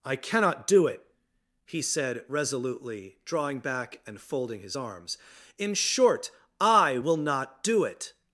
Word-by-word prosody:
"I -, -, -2 dB
cannot -, -, +1 dB
do 400 Hz, 0 st, +7 dB
it!" 480 Hz, -1 st, -8 dB, 0.6 s
he 165 Hz, -, -6 dB
said, 125 Hz, -5 st, -1 dB
resolutely, 125 Hz, -8 st, -5 dB
drawing 145 Hz, -5 st, -3 dB
back 125 Hz, -2 st, -6 dB
and 105 Hz, -2 st, -15 dB
folding 115 Hz, -6 st, -6 dB
his 100 Hz, +3 st, -9 dB
arms. 100 Hz, -10 st, -8 dB, 0.4 s
"In 205 Hz, 0 st, -3 dB
short, -, -, +4 dB, 0.3 s
I 145 Hz, -, +6 dB
will 160 Hz, +7 st, +1 dB
not 135 Hz, -3 st, -3 dB
do 225 Hz, -, +3 dB
it!" 465 Hz, -3 st, -8 dB
135 Hz, 145 wpm, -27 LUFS, 125-205 Hz, 0.6 s, do